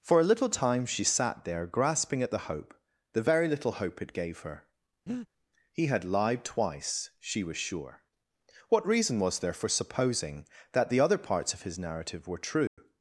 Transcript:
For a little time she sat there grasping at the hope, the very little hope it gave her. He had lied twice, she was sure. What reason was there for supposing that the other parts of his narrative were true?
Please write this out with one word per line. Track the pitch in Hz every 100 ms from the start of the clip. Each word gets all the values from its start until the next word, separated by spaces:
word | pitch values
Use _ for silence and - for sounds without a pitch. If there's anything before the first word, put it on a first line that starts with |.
For | - 170
a | 170
little | 226 254
time | - 127 123
she | 123 -
sat | 101 - 123 -
there | - 85 85
grasping | 117 139 160 - 135
at | 123
the | 104 -
hope, | 76 - - _ _ _
the | 113
very | 113 160 165
little | 147 120
hope | 101 92 -
it | 92
gave | - 85 82
her. | 82 73 _ _ _ _ - 247 220 _ _ _ _
He | - 156
had | 110
lied | 90 98 110 123
twice, | - - 98 71 - - - _
she | - 113
was | 85 78
sure. | - 87 65 - _ _ _ _ _ - _
What | 220 185
reason | 233 220 113
was | 92 -
there | 90
for | - 110
supposing | - 98 - 127 117 78 73 - - -
that | 127 120
the | 123
other | 156 208
parts | - 92 -
of | -
his | 98 85
narrative | 87 82 82 87 90
were | 85
true? | - 160 139 - _ _